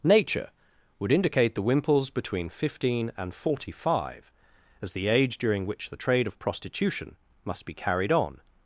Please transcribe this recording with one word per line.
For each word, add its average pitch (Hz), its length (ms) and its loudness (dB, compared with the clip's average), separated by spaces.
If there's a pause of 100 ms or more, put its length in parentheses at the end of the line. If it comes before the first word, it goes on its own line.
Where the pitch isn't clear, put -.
Nature - 460 4 (480)
would 98 140 0
indicate 139 420 4
the 110 80 -4
wimples 135 480 2
between 90 400 -4
fifteen 120 680 -2
and 92 180 -6
forty - 540 -4
five 73 420 -4 (500)
as 98 120 -8
the 95 140 -2
age 123 300 4
during 101 300 0
which - 240 -8
the - 60 -12
trade 127 280 0
of - 140 -8
prostitution - 800 -4 (280)
must - 200 -6
be 82 100 -10
carried 95 360 0
on. 82 300 0 (240)